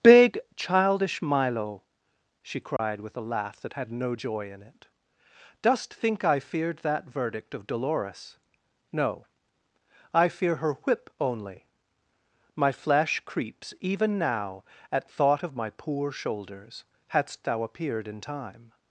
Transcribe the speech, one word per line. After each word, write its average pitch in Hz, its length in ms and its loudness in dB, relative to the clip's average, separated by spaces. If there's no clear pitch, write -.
"Big, 240 360 10
childish 190 640 0
Milo!" 123 640 0
she - 180 -10
cried 110 420 -4
with 104 140 -12
a 123 60 -8
laugh 107 400 -6
that 117 120 -10
had 123 180 -8
no 123 240 -4
joy 107 360 -6
in 98 120 -16
it. - 260 -20
"Dost 240 320 2
think 220 300 -2
I 147 160 4
feared 165 400 -4
that 151 260 -2
verdict 120 480 -6
of 104 140 -12
Dolores? 123 720 -6
No. 127 320 -2
I 170 160 4
fear 170 260 -2
her 143 180 -2
whip - 360 -2
only. 110 460 -4
My 139 160 2
flesh 151 540 2
creeps - 560 -8
even 202 360 -2
now 104 460 -4
at 135 200 -4
thought 143 320 2
of 143 120 -10
my 110 140 -4
poor 143 420 -4
shoulders 104 720 -8
hadst - 360 -2
thou 113 200 -2
appeared 113 440 -6
in 107 140 -10
time. 117 540 -12